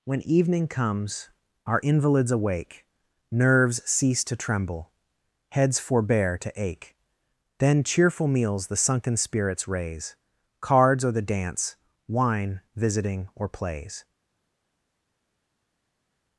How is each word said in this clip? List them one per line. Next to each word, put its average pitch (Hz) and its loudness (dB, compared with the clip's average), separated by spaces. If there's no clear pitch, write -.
When 135 -4
evening 170 2
comes, 104 -4
our 113 0
invalids 139 2
awake, 104 -4
Nerves 127 4
cease - 0
to 120 -6
tremble, 90 -4
heads 135 0
forbear 107 0
to - -10
ache; 95 -8
Then 147 4
cheerful 170 2
meals 107 0
the 104 -4
sunken 123 0
spirits 101 -2
raise, 85 -6
Cards 131 4
or 127 2
the 113 0
dance, 95 -4
wine, 107 -2
visiting, 101 -2
or 104 -6
plays. - -8